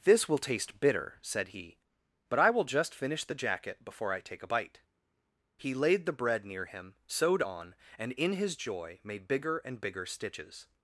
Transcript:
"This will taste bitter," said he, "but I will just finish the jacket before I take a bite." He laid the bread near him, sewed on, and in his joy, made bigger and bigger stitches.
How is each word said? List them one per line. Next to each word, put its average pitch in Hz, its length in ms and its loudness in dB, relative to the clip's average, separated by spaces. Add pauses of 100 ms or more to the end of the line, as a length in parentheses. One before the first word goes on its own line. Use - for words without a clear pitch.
"This 214 240 8
will 151 120 4
taste - 400 -4
bitter," 123 420 2
said 98 280 -4
he, 87 280 -14 (500)
"but 123 120 2
I 180 100 8
will 233 140 2
just 139 320 0
finish 147 280 -4
the 160 120 -6
jacket 101 500 -4
before 101 260 -4
I 95 80 -2
take 92 220 -12
a - 60 -14
bite." 113 360 -4 (760)
He 135 180 -6
laid 165 300 4
the 165 80 0
bread 117 320 0
near 95 220 -8
him, 92 280 -14 (100)
sewed 175 380 2
on, 87 340 -6 (220)
and 120 160 -4
in 175 220 0
his 185 220 -2
joy, 87 460 -8
made 104 260 -10
bigger 151 320 -2
and 127 200 -10
bigger 95 260 -6
stitches. - 640 -10 (160)